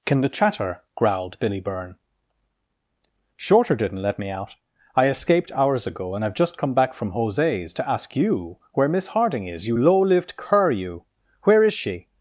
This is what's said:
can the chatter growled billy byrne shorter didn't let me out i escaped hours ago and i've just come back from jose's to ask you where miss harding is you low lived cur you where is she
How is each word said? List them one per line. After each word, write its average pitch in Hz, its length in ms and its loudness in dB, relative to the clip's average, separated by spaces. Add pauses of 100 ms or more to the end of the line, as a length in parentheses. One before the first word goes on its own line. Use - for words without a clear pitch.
can 139 160 2
the 135 80 0
chatter 117 540 -2 (120)
growled 95 440 -2
billy 101 200 -4
byrne 92 360 -8 (1400)
shorter 208 400 4
didn't 95 260 -4
let 101 180 -2
me 98 120 -6
out 95 260 -8 (400)
i 131 120 4
escaped 170 440 0
hours 135 340 0
ago 92 300 -6
and 104 80 -2
i've 104 100 -2
just - 240 -2
come 135 160 -2
back 131 200 2
from 104 180 -6
jose's 110 640 -2
to - 140 -4
ask 120 280 -4
you 120 420 -2 (160)
where 135 140 2
miss 180 200 -2
harding 185 380 -2
is 87 220 -6
you 117 100 0
low 175 240 4
lived 185 360 0
cur 196 340 2
you 90 340 -6 (380)
where 214 200 6
is 208 100 4
she - 360 -8 (120)